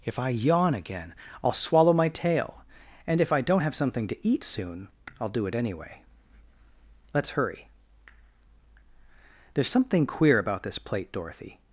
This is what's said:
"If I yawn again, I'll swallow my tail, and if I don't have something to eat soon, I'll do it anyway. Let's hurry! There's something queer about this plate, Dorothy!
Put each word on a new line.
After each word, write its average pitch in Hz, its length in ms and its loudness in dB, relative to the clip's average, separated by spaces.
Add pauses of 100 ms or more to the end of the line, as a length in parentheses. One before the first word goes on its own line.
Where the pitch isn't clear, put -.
"If - 140 -6
I 127 120 -2
yawn 151 440 2
again, 90 400 -8 (300)
I'll 120 100 2
swallow 165 400 6
my 165 160 4
tail, - 540 -2 (420)
and 165 160 2
if 156 100 2
I 143 100 2
don't 175 200 2
have 156 160 -2
something 120 320 -2
to - 200 -4
eat 247 160 0
soon, 92 460 -4 (300)
I'll 110 100 -4
do 107 160 -2
it 95 100 -4
anyway. 104 460 -6 (1120)
Let's - 180 -2
hurry! - 380 -4 (1800)
There's 139 140 0
something 202 380 2
queer 139 340 4
about 98 240 -4
this - 160 -8
plate, - 320 -6
Dorothy! - 480 -12 (140)